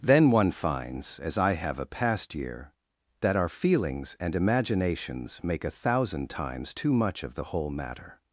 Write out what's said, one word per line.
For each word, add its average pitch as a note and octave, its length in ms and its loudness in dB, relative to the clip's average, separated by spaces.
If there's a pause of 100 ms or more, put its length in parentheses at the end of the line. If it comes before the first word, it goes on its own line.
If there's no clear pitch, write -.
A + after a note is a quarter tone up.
Then C#3+ 280 8
one G#2 200 6
finds, C2 680 -4
as D#2 180 -4
I F#2+ 160 4
have D#2 240 -4
a C2+ 80 -4
past - 480 -4
year, B1+ 400 -8 (480)
that G2 140 2
our F2+ 140 2
feelings D#2+ 720 0
and F2 160 -2
imaginations F#2 1080 0
make E2+ 200 -2
a D#2+ 60 -2
thousand A#2+ 580 -2
times B1+ 460 -8
too D3 220 0
much A2 320 0
of B1+ 100 -10
the C#2+ 100 -6
whole D#2 240 -2
matter. C#2 520 -8 (120)